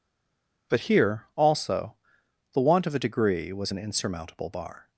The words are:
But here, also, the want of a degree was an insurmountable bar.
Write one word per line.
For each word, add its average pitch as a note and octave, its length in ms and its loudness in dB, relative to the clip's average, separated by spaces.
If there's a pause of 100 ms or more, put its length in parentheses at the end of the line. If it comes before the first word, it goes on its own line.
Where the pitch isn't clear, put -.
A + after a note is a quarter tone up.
(680)
But B2 120 0
here, A2 440 2 (100)
also, A2 600 0 (580)
the C#3 80 2
want E3+ 260 4
of D3+ 80 -4
a C3+ 60 -2
degree G2+ 520 0
was G2 200 -6
an G2 80 -6
insurmountable F2+ 720 -6
bar. E2 380 -12 (100)